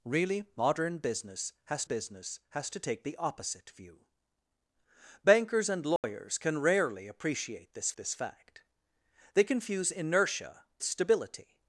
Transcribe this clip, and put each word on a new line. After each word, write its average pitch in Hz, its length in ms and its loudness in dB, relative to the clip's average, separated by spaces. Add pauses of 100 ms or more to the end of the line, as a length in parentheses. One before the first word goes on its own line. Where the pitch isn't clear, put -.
Really 185 420 0 (120)
modern 160 400 2
business 107 560 -6 (120)
has 147 200 -4
business 107 680 -6
has 147 200 -6
to 196 100 -8
take 117 240 -4
the 151 140 -6
opposite - 540 -6
view. 87 280 -20 (1200)
Bankers 220 440 6
and 180 180 -2
lawyers 107 520 -2
can 156 240 -2
rarely 143 460 2
appreciate 117 680 -6
this - 220 -4
this - 180 -8
fact. - 480 -10 (720)
They 202 120 8
confuse 202 460 -2
inertia 170 720 0 (180)
stability. - 760 0 (120)